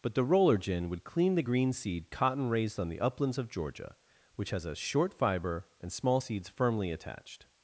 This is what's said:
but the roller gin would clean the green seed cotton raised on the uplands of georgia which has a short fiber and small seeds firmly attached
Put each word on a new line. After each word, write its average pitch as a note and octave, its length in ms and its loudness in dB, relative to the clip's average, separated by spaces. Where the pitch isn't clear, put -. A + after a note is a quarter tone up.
but A#2 140 -4
the C3 80 4
roller D#3+ 340 6
gin F2 320 0
would F2 140 -6
clean F3+ 320 2
the E3+ 80 2
green B2+ 320 2
seed F2 380 -4
cotton C3 380 0
raised A2+ 300 0
on E2+ 100 -2
the E2 120 -6
uplands C3 360 0
of B2 120 -6
georgia - 480 -8
which - 160 -4
has F2+ 140 -4
a D2+ 100 -4
short E3+ 380 0
fiber F2+ 540 0
and F2+ 100 -8
small B2+ 300 2
seeds G2+ 300 -4
firmly A2 420 0
attached - 560 -10